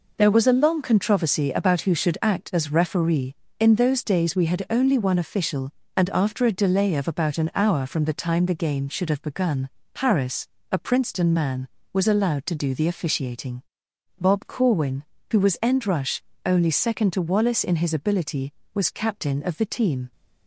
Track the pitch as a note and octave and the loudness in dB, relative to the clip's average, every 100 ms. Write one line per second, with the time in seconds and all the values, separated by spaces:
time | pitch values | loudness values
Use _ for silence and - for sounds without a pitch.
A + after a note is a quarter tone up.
0 | _ - G#3 A3 B3 B3 D4+ E4 - G#3+ | _ 2 4 6 4 4 2 0 2 2
1 | - G3 E3 - C#3+ - F#3 F3+ G3 E3+ | 4 0 2 0 0 0 2 2 0 0
2 | F3 D#3 G#3+ F#3 - F3 D3 D3+ F3+ F3+ | 0 0 -2 -2 -2 -4 0 0 2 0
3 | E3 D#3 C3 - - _ A3+ A3 B3 C4 | 0 0 -2 -10 -20 _ 2 4 2 0
4 | - F3+ E3 F#3 E3 F3 - A#3 C4 C4+ | 0 0 2 0 0 -2 -2 0 2 2
5 | F#3+ F3+ E3 G#3 - C#3 C3 - - - | 2 0 -2 -4 -4 -4 -6 -10 -6 -2
6 | F3+ F3 G#3 - B3 F#3+ G3 F#3+ G3+ D3+ | 0 2 -2 0 -2 2 2 2 2 0
7 | C#3+ D#3+ D#3 D3 D#3+ - G#3+ D3+ C3 D#3+ | -2 -2 -2 0 -2 0 0 0 0 -2
8 | D3+ D#3 E3+ E3+ F3 E3 D#3 C#3 C#3 - | -2 -2 -2 0 0 0 -2 -2 -4 -4
9 | D#3 D3 D3+ - F3+ C3+ C3 - _ - | -4 -2 -4 -4 -2 -2 -4 -10 _ -4
10 | C4+ F3 B2+ - - _ _ F#3 - B3 | 0 0 0 -6 -12 _ _ -6 0 -2
11 | B3+ - E3+ E3 C#3+ C3 C3 - _ F#3+ | 0 0 0 2 0 -4 -8 -14 _ -2
12 | F#3+ G#3 F#3+ D3 - D#3 C#3 C3 D#3+ - | 2 2 2 -2 -4 -4 -2 0 -2 -2
13 | D#3 - B2+ A#2+ B2+ B2 _ _ _ _ | -4 -4 -6 -6 -8 -10 _ _ _ _
14 | _ _ F#3 G3 - - B3+ F#3 C#3 C3+ | _ _ 0 0 -4 0 2 2 0 -4
15 | - - _ G#3+ G3 - A#3+ C4 G#3 D#3+ | -10 -20 _ 2 2 0 0 0 0 -2
16 | C3+ - - - E3+ F3+ E3+ - A#3 A3 | -2 -8 -12 -8 0 2 2 0 -4 0
17 | G#3 F#3 E3 G3 A#3 A#3 - E3 E3 D#3 | 0 0 0 0 0 -2 -2 0 0 -2
18 | - G3+ D#3+ C#3 C3+ - - G3+ F#3 - | 0 -2 -2 -4 -6 -10 -8 -4 -4 -2
19 | A3 G#3+ D3 C#3 F3+ D#3 A3 - G#3 C3 | -6 -4 -4 -2 -4 -4 -4 0 0 0
20 | B2 _ _ _ | -6 _ _ _